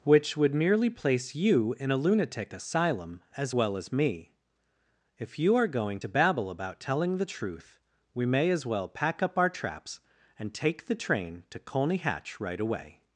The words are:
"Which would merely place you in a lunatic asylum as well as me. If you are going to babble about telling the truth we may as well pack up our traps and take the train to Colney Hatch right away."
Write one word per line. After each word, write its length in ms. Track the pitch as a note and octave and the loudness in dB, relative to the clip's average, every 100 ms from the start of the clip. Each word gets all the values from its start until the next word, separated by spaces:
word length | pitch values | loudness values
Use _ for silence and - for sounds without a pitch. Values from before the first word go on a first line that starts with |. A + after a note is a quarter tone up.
"Which 320 | C#3+ D3+ D3 | 8 6 6
would 200 | D#3 D3 | 2 2
merely 340 | C#3+ E3+ G#3+ A#3 | 4 4 4 2
place 460 | A#3 C#3+ B2+ B2+ | 0 2 2 0
you 380 | C#3+ G#3 C3+ A2 A#2 | 0 4 4 2 -2
in 120 | C3+ | 0
a 60 | C3+ | 2
lunatic 560 | D#3 G#3+ E3+ A#2+ G2+ | 4 2 0 -4 -8
asylum 680 | F#2+ - E3 E3+ A2 E2+ F2 _ - | -10 -4 0 0 0 -6 -14 _ -6
as 160 | C#3 | -2
well 240 | B2 A2 | 2 2
as 160 | G2 - | 0 -4
me. 400 | C3 D3 F2 - _ _ _ _ _ _ _ _ _ | 0 0 -2 -12 _ _ _ _ _ _ _ _ _
If 200 | A2 - | -12 -2
you 180 | E3+ | 2
are 120 | A#3+ A3 | 2 2
going 320 | C3 G#2 G2 | 0 -2 -4
to 100 | G#2 | -2
babble 420 | B2+ F3 D3 F#2+ | 2 2 2 -4
about 300 | F2+ F#2+ - | -6 -8 -8
telling 360 | - C3+ F3 F#3 | -4 -2 0 -2
the 80 | |
truth 540 | F#3+ - G2+ D#2+ - _ _ _ _ | -4 -6 -8 -8 -16 _ _ _ _
we 140 | B2 B2 | -4 0
may 240 | C3 E3+ | 2 2
as 160 | F3 B2 | 0 -2
well 220 | G#2 F2+ | -4 -4
pack 340 | - D3+ - | -2 -2 0
up 160 | F3+ - | -2 2
our 100 | F3+ | 0
traps 520 | F3 G2 D2+ - - _ _ _ - | 0 -8 -8 -14 -18 _ _ _ -10
and 140 | G#2+ | -10
take 320 | - D#3 E3 - | -2 -2 -2 -6
the 80 | |
train 500 | A3+ - B2+ E2+ F2 - | -6 -2 -2 -4 -12 -14
to 80 | - | -16
Colney 380 | - C3+ C#3+ F#3 | -6 -2 0 0
Hatch 420 | D#3 D2+ - - | -2 -4 -10 -8
right 220 | G2 F2+ | -6 -4
away." 400 | A2 G2 D2+ - _ | -2 -4 -8 -20 _